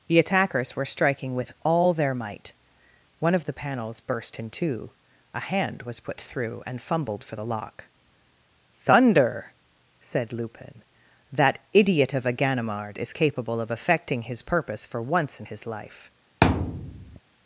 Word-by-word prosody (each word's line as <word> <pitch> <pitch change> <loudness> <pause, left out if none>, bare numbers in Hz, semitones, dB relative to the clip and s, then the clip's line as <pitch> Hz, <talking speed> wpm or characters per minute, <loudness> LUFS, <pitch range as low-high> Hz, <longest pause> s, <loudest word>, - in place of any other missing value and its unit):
The 165 0 +6
attackers 190 -6 +3
were 135 - -2
striking 135 -1 +2
with 125 -1 -4
all 170 +3 +5
their 150 -5 +1
might. 110 -5 -8 0.7
One 165 +3 +3
of 170 -5 -1
the 150 - -5
panels 120 -5 -7
burst 115 -1 -3
in 115 0 -8
two. 135 -1 -3 0.4
A - - -4
hand 195 +1 -2
was 120 -1 -3
put - - -10
through 120 -3 -6
and 125 -1 -8
fumbled 125 - -3
for - - -12
the 105 0 -8
lock. 110 -2 -7 0.9
"Thunder!" - - +5 0.5
said 120 - -4
Lupin. 115 -1 -10 0.5
"That - - +4
idiot 180 -10 +6
of 135 -2 -2
a 125 - +3
Ganimard 115 -6 -2
is 120 - -3
capable 125 -7 0
of 115 0 -5
effecting 145 0 0
his 120 0 -4
purpose 155 -12 -1
for 120 - -7
once 150 0 0
in 105 - -13
his 110 +1 -10
life." 110 -2 -11
125 Hz, 150 wpm, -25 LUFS, 115-155 Hz, 0.9 s, The